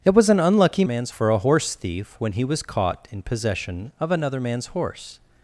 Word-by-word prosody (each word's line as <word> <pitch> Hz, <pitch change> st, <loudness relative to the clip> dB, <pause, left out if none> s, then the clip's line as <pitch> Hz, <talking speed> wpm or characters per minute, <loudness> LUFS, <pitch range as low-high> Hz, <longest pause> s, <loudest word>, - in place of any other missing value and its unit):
It 190 Hz, +2 st, +5 dB
was 230 Hz, -2 st, +8 dB
an 210 Hz, -3 st, +7 dB
unlucky 185 Hz, +2 st, +5 dB
man's 120 Hz, -2 st, -3 dB
for 110 Hz, -, 0 dB
a 110 Hz, -, +4 dB
horse 140 Hz, +8 st, +2 dB
thief 95 Hz, +2 st, -8 dB
when 110 Hz, -2 st, -3 dB
he 125 Hz, -, -2 dB
was 150 Hz, +4 st, -2 dB
caught -, -, -3 dB
in 100 Hz, -, -10 dB
possession 105 Hz, -, -5 dB
of 160 Hz, +2 st, -2 dB
another 140 Hz, -7 st, -1 dB
man's 120 Hz, -1 st, -4 dB
horse. 60 Hz, 0 st, -7 dB
125 Hz, 210 wpm, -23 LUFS, 110-160 Hz, -, was